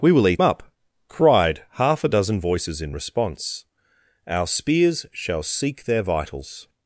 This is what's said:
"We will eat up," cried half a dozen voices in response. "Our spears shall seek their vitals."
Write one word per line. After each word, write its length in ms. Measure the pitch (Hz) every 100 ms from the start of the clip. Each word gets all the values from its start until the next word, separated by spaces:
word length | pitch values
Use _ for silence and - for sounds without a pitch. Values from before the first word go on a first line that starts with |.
"We 100 | 160
will 160 | 156 95
eat 140 | 90
up," 300 | 180 - - _ _ _ _
cried 560 | - 160 113 82 78 -
half 320 | - 131 160
a 40 | 151
dozen 320 | 104 98 104
voices 420 | 87 90 - 78
in 120 | 78
response. 720 | 71 - - 107 69 - - _ _ _ _ _ _ -
"Our 180 | 87
spears 600 | 87 - - 160 175 160 -
shall 300 | - - 82
seek 420 | - - 143 139
their 180 | - 113
vitals." 640 | 92 78 73 69 69 - - _